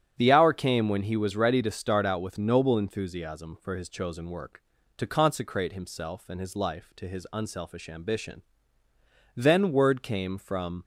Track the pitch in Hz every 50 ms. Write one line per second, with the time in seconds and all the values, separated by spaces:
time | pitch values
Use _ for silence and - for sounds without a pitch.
0 | _ _ _ - 120 123 135 151 165 160 151 - - 131 127 120 110 107 101 98
1 | 98 107 110 107 104 101 98 104 113 120 127 127 110 110 - - - - 107 104
2 | 101 98 95 87 92 92 - - 104 110 120 131 135 135 120 107 101 98 - 104
3 | 98 90 85 87 82 78 78 80 82 80 82 - _ 98 92 92 87 - - -
4 | 98 87 82 82 82 85 87 85 67 - _ - _ _ _ _ _ _ _ -
5 | 120 - - 151 156 151 - - 120 - - 101 92 82 95 98 90 - - -
6 | 85 80 87 - - - 92 90 95 90 - 104 98 87 80 90 - _ _ -
7 | 98 90 95 92 87 - - 110 110 101 - 92 85 - - 85 - - 80 82
8 | 82 104 110 107 - - - - _ _ _ _ _ _ _ _ _ _ _ _
9 | _ _ _ _ _ _ _ 123 120 147 165 185 202 190 135 135 135 135 135 127
10 | - - 110 95 95 92 95 92 - - 98 92 90 87 87 87 -